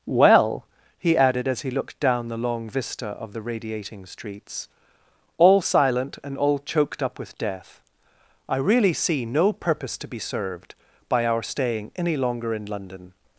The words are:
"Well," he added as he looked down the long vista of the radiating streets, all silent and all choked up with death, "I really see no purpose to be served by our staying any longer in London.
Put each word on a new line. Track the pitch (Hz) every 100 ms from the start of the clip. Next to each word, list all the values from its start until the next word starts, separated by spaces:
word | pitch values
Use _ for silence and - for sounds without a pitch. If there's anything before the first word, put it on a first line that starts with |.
| -
"Well," | 123 151 208 110 113 _ _ _ _
he | 170
added | 165 131 123 127
as | 123
he | 135
looked | 127 123 -
down | 135 123 117
the | 117
long | 120 117 113
vista | 123 - -
of | 110 104 107
the | 107
radiating | 110 113 110 110 98 101 92
streets, | - 107 101 - - - _ _ _ _ _ _ -
all | 180 196
silent | - 165 135 123 139 -
and | 139 135
all | 143 143
choked | - 160 147 -
up | 131 -
with | 113 -
death, | 110 95 - - _ _ _ _ _ _ -
"I | 135
really | 143 240 202
see | 151 - 147 113
no | 135 196
purpose | - - 156 127 -
to | 110
be | 113
served | - 117 98 87 - - _ _ _
by | 123 117
our | 113
staying | 110 - 127 110 104 -
any | 170 151
longer | 127 120 113
in | 107
London. | 104 104 95 92 90 _ _